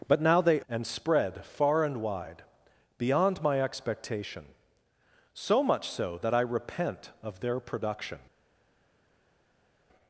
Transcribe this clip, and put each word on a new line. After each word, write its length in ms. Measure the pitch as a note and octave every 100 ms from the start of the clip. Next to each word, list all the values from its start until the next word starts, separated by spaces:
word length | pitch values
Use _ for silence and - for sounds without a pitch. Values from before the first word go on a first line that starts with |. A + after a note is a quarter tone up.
| -
But 140 | D3
now 200 | D#3 F3
they 200 | E3 D#3 -
and 180 | A#2 A2+
spread 580 | - - D#3 G2 E2+
far 400 | - - C#3+ D#3
and 180 | D3+ B2+
wide, 400 | A2 F#2+ E2 E2+ - _ _ _ _ _
beyond 440 | B2 C#3+ F#3+ F#3
my 180 | D3+ C#3
expectation; 880 | C3+ - - G#2+ - G#2+ G2+ F#2 D2 _ _ _ _ _ _ _ _
so 300 | - - A3+
much 280 | C#4 B2 -
so 280 | - G2 E2+
that 140 | A2+
I 80 | A#2+
repent 720 | B2 A#2 - - E3+ F#2 - _
of 200 | A2 G2
their 180 | B2 B2
production. 640 | - A2+ G#2+ G#2 - C#2+ C2 _ _ _ _ _ _ _ _ _ _ _ _ _ _ _ _ _